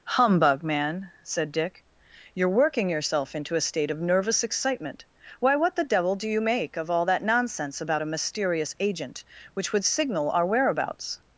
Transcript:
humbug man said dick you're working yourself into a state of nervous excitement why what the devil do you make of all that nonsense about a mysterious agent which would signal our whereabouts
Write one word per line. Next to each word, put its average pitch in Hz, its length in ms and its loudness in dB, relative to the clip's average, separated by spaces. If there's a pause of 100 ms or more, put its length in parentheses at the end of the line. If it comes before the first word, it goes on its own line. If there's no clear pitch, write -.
humbug 160 600 4
man 156 480 -2 (100)
said 151 300 -4
dick 160 340 -4 (480)
you're 180 160 2
working 226 400 2
yourself 151 460 -2
into 151 180 -4
a 160 80 2
state 147 300 -2
of 151 80 -4
nervous 185 440 2
excitement - 640 -4 (340)
why 269 160 4
what 330 200 2
the 339 80 0
devil 196 320 2
do 196 100 -6
you 214 140 0
make 220 380 0
of 160 120 -6
all 170 140 2
that 185 180 2
nonsense 220 600 -2
about 156 200 0
a 156 120 -4
mysterious 165 680 -2
agent 165 460 -4 (300)
which - 180 -4
would 202 120 0
signal 190 460 0
our 170 160 2
whereabouts 196 720 -2 (180)